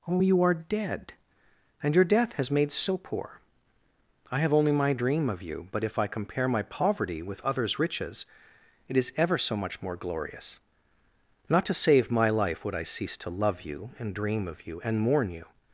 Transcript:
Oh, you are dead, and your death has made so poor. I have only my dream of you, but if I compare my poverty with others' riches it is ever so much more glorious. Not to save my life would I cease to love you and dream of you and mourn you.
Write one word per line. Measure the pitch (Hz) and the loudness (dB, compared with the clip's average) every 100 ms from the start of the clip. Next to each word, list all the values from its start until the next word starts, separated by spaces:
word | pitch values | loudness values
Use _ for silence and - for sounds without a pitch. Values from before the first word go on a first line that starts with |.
| - | 0
Oh, | 180 | 2
you | 190 185 | 4 6
are | 175 | 4
dead, | 165 165 214 202 98 - - _ _ _ _ _ _ | 2 -2 -6 -4 -6 -8 -20 _ _ _ _ _ _
and | 147 | 2
your | 160 | 4
death | 175 208 233 | 4 4 2
has | - 127 | -2 0
made | 143 147 | 2 2
so | - - 190 | 2 2 0
poor. | - 104 - - _ _ _ _ _ _ _ _ _ | -4 -8 -8 -16 _ _ _ _ _ _ _ _ _
I | 131 | 0
have | 160 | 4
only | 151 151 | 4 4
my | 147 139 | 2 2
dream | 127 123 156 139 | 0 0 0 0
of | 92 | -4
you, | 87 73 87 | -6 -8 -6
but | 107 | -4
if | 107 - | -2 -2
I | 104 | -2
compare | 113 101 - 131 | -2 -6 -2 0
my | 117 | 0
poverty | 104 - 175 208 - 82 | -4 0 0 0 -4 -4
with | 90 98 | -8 -6
others' | 127 127 110 - | -4 -2 -2 -2
riches | 165 - 85 - - - - _ _ _ - | -2 -2 -4 -4 -6 -12 -20 _ _ _ -2
it | 135 | 0
is | 127 - | 0 0
ever | 170 170 | 0 2
so | - | 0
much | 107 95 - | -2 -4 -6
more | 95 | -8
glorious. | 87 90 82 73 - - - _ _ _ _ _ _ _ _ _ | -6 -6 -4 -6 -8 -8 -10 _ _ _ _ _ _ _ _ _
Not | 165 | 0
to | - | 2
save | 180 - 139 113 | 4 6 6 6
my | 117 110 | 2 4
life | 110 95 82 | 2 0 -2
would | 107 | -6
I | 90 | -4
cease | 85 - 95 - | -4 -4 -4 -6
to | 90 | -8
love | 90 104 90 | 0 0 0
you | 73 71 110 - | -10 -10 -12 -8
and | 113 | -8
dream | 95 104 107 92 | -4 -2 -2 -4
of | 78 | -8
you | - 82 | -12 -8
and | 117 110 | -4 0
mourn | 110 147 104 | 2 2 0
you. | 85 85 _ _ | -6 -14 _ _